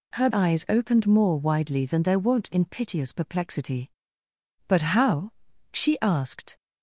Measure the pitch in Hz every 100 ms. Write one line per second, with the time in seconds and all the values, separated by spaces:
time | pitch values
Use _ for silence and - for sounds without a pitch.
0 | _ - 254 214 180 165 - 220 240 233
1 | 202 214 208 151 151 156 151 135 135 165
2 | 165 190 202 254 - 180 175 - 240 165
3 | 131 - 160 175 175 - 135 127 127 _
4 | _ _ _ _ _ _ - 180 156 196
5 | 262 147 202 _ - - _ - - 302
6 | 214 156 135 - - - _ _